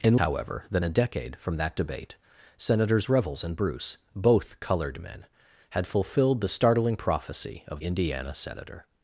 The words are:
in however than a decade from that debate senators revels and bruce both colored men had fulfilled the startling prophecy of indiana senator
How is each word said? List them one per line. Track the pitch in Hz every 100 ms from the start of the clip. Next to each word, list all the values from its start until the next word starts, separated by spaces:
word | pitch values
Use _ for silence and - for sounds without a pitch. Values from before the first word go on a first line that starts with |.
in | 113
however | 113 85 71 - - -
than | 95
a | 85
decade | 82 123 - 62 -
from | - 80
that | 80
debate | - 78 65 - - _ _ - _
senators | - 110 110 110 -
revels | 131 87 69
and | 85
bruce | 85 98 62 - - _
both | 101 113 113 - -
colored | - 90 73 69
men | 85 58 - _ _ _ _
had | 90 90
fulfilled | 104 92 - 131 127
the | -
startling | - 117 117 117 110
prophecy | - 78 - - - 62 -
of | 76
indiana | 82 90 82 65 65
senator | 71 - - - - _ _